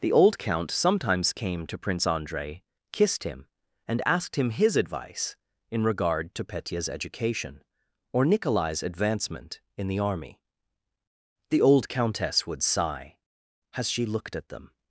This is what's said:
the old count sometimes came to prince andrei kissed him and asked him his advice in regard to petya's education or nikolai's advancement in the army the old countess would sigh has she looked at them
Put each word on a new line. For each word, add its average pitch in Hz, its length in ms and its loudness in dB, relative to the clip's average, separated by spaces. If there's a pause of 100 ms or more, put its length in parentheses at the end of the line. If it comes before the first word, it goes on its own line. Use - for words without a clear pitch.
the 117 100 0
old 175 280 6
count 85 320 -2
sometimes 113 600 2
came 90 360 -4
to - 100 -8
prince 90 300 -2
andrei 78 560 -4 (280)
kissed - 320 2
him 67 240 -8 (400)
and 117 160 0
asked 175 320 -2
him 127 140 2
his 175 260 2
advice 78 600 -2 (340)
in 113 140 -2
regard 87 520 0
to - 80 -6
petya's 85 460 -6
education 73 760 -6 (480)
or 127 140 4
nikolai's 113 560 2
advancement 87 800 -4 (160)
in 98 100 -4
the 95 120 0
army 101 420 -2 (1080)
the 156 100 4
old 135 260 8
countess 107 600 -2
would 78 160 -4
sigh 76 560 -2 (520)
has - 200 -4
she 120 160 0
looked 107 280 -4
at 78 140 -8
them - 220 -14 (180)